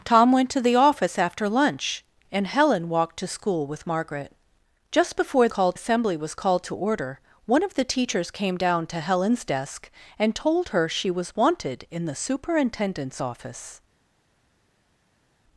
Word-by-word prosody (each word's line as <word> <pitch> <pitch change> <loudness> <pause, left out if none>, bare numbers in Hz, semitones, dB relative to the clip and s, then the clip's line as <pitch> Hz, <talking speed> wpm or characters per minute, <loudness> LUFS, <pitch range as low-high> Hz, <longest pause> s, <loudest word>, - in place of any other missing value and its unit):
Tom 235 +1 +7
went 260 -1 +4
to 275 - 0
the 245 0 +4
office 250 -10 +5
after 175 +4 0
lunch 265 +8 +1 0.3
and 195 0 -1
Helen 240 - +3
walked 165 0 0
to 185 - -6
school 170 -5 -3
with 150 +1 -10
Margaret. 160 -4 -5 0.6
Just 335 +3 +2
before 270 -10 +3
called 185 -5 0
assembly 205 +2 0
was 155 0 -7
called 180 -3 0
to - - -7
order, 175 -9 -4 0.3
one 255 - +4
of 395 -2 -3
the 270 - +1
teachers 245 -9 -1
came 195 -3 -3
down 175 -2 +1
to 170 0 -6
Helen's 195 +8 +1
desk 135 +1 -6 0.3
and 215 +1 +2
told 330 +7 0
her 170 -5 +1
she 190 +4 -1
was 180 -1 -5
wanted 215 - 0
in 170 0 -6
the 150 - -5
superintendent's 220 - -2
office. 125 - -9
195 Hz, 160 wpm, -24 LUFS, 170-250 Hz, 0.6 s, Tom